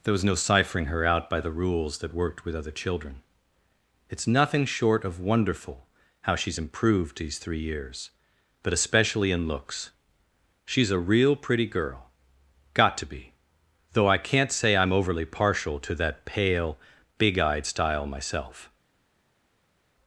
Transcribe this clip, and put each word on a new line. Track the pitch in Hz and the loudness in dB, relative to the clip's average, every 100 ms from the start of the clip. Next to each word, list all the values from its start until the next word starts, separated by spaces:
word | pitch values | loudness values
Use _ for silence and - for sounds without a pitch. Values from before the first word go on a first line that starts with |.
There | - | 0
was | 101 | 2
no | 101 | 2
ciphering | 90 - 98 92 92 73 | 0 4 4 4 -2 -2
her | 82 | 0
out | 82 85 - | 2 0 0
by | 82 | -4
the | 82 | -4
rules | 80 92 85 78 - | -4 -2 -2 -4 -8
that | 80 | -8
worked | 82 87 - | -4 -4 -4
with | 87 | -8
other | 80 73 | -8 -8
children. | - 92 90 73 65 _ _ _ _ _ _ _ _ _ | -8 -6 -6 -8 -16 _ _ _ _ _ _ _ _ _
It's | - | -6
nothing | - 123 143 147 | 0 2 2 0
short | 135 - 113 110 | -2 0 2 2
of | 95 90 | -2 -6
wonderful | 92 113 98 - - 69 _ _ _ _ | 0 2 2 -2 -8 -16 _ _ _ _
how | - | -2
she's | 85 - 76 | -2 -2 -6
improved | 76 - 113 101 80 - | -8 0 2 2 0 -8
these | 80 - | -10 -8
three | - 80 | -8 -6
years, | 80 76 69 69 - _ _ _ _ _ | -6 -6 -8 -14 -16 _ _ _ _ _
but | - | -2
especially | 85 - 110 107 113 98 | -2 2 2 2 0 0
in | 87 80 | 0 -2
looks. | 71 - - - _ _ _ _ _ _ _ | -4 -8 -14 -14 _ _ _ _ _ _ _
She's | - - 110 | -4 0 2
a | 95 | 0
real | 87 113 135 143 | 4 4 4 2
pretty | - 120 113 | 0 -2 0
girl | 92 71 65 - _ _ _ _ _ _ | -2 -4 -8 -20 _ _ _ _ _ _
got | - 107 - | 4 4 4
to | 67 | -12
be, | 69 - _ _ _ _ _ _ | -14 -18 _ _ _ _ _ _
though | 113 98 | 2 4
I | 95 | 4
can't | - 135 135 | 2 2 2
say | - 113 | 0 2
I'm | 98 92 | 4 4
overly | 98 92 82 80 | 2 2 -2 -6
partial | - 104 - 82 71 | 0 2 2 -4 -6
to | - 85 | -6 -2
that | 80 - | -4 -4
pale, | - - 98 87 82 76 - _ _ _ | -8 -2 2 2 -2 -6 -18 _ _ _
big | 107 92 | 2 2
eyed | 76 76 | 0 0
style | 71 - 80 73 71 | -4 -2 -2 -2 -4
myself. | 69 - 78 67 - - _ _ _ _ _ _ _ _ _ _ _ _ _ | -8 -6 -6 -8 -16 -20 _ _ _ _ _ _ _ _ _ _ _ _ _